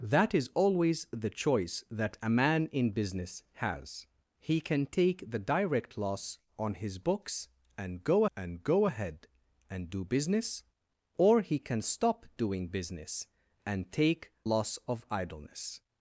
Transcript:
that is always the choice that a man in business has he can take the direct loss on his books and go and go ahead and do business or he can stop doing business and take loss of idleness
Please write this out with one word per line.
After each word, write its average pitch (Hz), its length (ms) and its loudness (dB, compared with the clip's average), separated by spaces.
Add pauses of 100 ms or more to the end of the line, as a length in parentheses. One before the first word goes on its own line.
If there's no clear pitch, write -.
that 139 320 4
is 139 220 2
always 170 560 4
the 110 180 -2
choice 104 600 0
that 107 320 -2
a 113 60 0
man 151 420 4
in 123 180 2
business 95 540 -4 (100)
has 80 540 -6 (320)
he 160 200 0
can 143 280 0
take 180 420 0
the 113 80 -4
direct 139 580 0
loss 101 440 -4 (180)
on 107 160 -2
his 98 240 -6
books - 520 -4 (280)
and 90 260 -8
go 202 220 4 (100)
and 87 280 -8
go 196 220 2
ahead 101 420 -4 (440)
and 90 180 -6
do 95 160 -4
business 156 580 -2 (540)
or 214 240 8
he 160 160 -2
can 117 240 -2
stop - 460 0 (100)
doing 98 300 0
business 87 600 -6 (380)
and 98 260 -2
take 160 520 0
loss 110 440 0
of 120 240 -4
idleness 87 680 -6 (200)